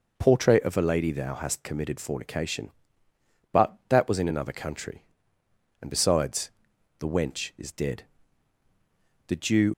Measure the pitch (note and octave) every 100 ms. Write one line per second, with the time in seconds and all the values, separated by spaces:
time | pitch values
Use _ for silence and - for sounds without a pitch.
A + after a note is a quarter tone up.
0 | _ _ - B2+ - A2+ - F#2+ E2+ E2+
1 | E2 C#2+ C2+ C#2 C#2+ - - D2 D2+ C#2
2 | - C#2 - E2 E2 - G#1 _ _ _
3 | _ _ _ _ _ - - - _ B2+
4 | - F#2+ E2+ D#2 C2+ - D#2+ D2+ - -
5 | _ _ _ _ _ _ _ _ C#2 D2+
6 | - E2+ C2+ - - _ _ _ _ _
7 | D#2 E2+ D2 - - - C2+ - C#2+ B1
8 | - _ _ _ _ _ _ _ _ _
9 | _ _ _ F2 - A2 G#2